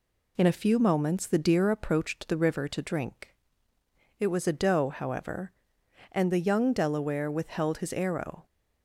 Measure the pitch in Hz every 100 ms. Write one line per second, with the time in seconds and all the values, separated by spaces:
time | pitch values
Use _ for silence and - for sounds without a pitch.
0 | _ _ _ - 180 170 208 233 226 156
1 | 147 185 - 170 160 170 196 214 - 156
2 | 160 - - 160 165 156 143 - 143 165
3 | 123 - - _ _ _ _ _ _ _
4 | _ _ 202 175 175 156 196 175 135 -
5 | 131 127 - - 190 _ _ _ _ _
6 | - 196 185 180 180 208 247 233 156 151
7 | 147 147 151 151 165 - 156 160 170 -
8 | 185 160 - - _ _ _ _